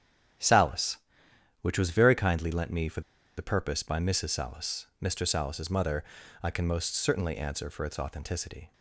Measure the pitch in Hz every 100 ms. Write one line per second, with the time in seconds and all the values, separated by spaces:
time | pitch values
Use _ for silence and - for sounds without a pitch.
0 | _ _ _ _ - 110 80 - - -
1 | _ _ - - _ _ 90 95 87 95
2 | 120 123 95 85 85 85 85 87 80 -
3 | - _ _ - - 98 - 71 - 78
4 | 90 92 78 - 64 78 - - - _
5 | 90 - 87 82 71 73 78 95 82 73
6 | - - - - 95 - 85 85 - -
7 | - 117 87 - 73 71 73 - 76 -
8 | 71 78 71 90 - 67 82 _